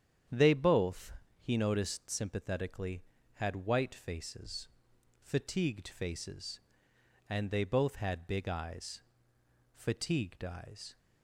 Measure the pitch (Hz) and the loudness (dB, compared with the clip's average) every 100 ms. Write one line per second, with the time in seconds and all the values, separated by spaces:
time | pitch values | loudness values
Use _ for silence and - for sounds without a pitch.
0 | _ _ _ 120 151 143 165 139 92 90 | _ _ _ 6 8 8 6 6 4 -2
1 | - - - _ - 117 107 104 95 - | -12 -16 -18 _ 0 2 4 2 0 -4
2 | - - 101 101 - 90 95 - 92 92 | -6 -4 -4 -4 -4 -4 -4 -4 -6 -6
3 | - _ _ - 104 95 95 123 131 - | -12 _ _ -4 -4 -2 0 0 0 -6
4 | - 82 - - - - - - _ _ | -8 -8 -8 -12 -12 -12 -14 -20 _ _
5 | _ _ - 143 - 190 165 104 - - | _ _ -2 -2 0 0 0 -2 -12 -4
6 | 90 85 - 95 - - _ _ _ _ | -4 -4 -8 -10 -12 -12 _ _ _ _
7 | _ _ _ 104 104 104 98 127 139 - | _ _ _ -2 0 0 4 4 2 0
8 | 98 87 85 98 95 85 82 87 - - | -2 -2 -2 -2 0 -4 -4 -10 -12 -14
9 | _ _ _ _ _ _ _ - - 113 | _ _ _ _ _ _ _ -6 -4 -4
10 | - 165 95 - 90 87 85 104 - - | 0 0 0 -6 -8 -8 -12 -14 -16 -18
11 | _ _ | _ _